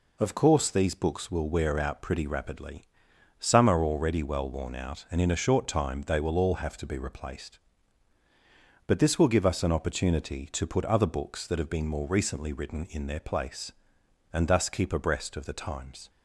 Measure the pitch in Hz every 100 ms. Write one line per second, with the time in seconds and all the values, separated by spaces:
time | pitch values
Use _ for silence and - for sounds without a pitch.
0 | _ _ 107 - 143 151 - 98 95 -
1 | 87 73 - 87 78 82 78 76 73 73
2 | - 85 73 71 - 76 73 73 _ _
3 | _ _ _ _ - 117 120 85 80 76
4 | 80 80 69 71 67 67 64 64 65 71
5 | - 85 87 85 - 131 - 80 69 67
6 | 71 78 78 85 92 85 78 - - 69
7 | 64 - 67 67 - _ _ _ _ _
8 | _ _ _ _ _ _ _ _ - 95
9 | 151 - 151 110 92 - 87 82 - -
10 | 95 82 - 69 69 - 95 95 - 107
11 | 98 76 - - - 82 76 80 78 76
12 | 73 98 - 76 76 71 73 76 76 78
13 | 71 76 - 87 65 - - _ _ _
14 | _ _ _ 82 82 90 - - 92 80
15 | 82 71 - - - - - 71 65 67
16 | - _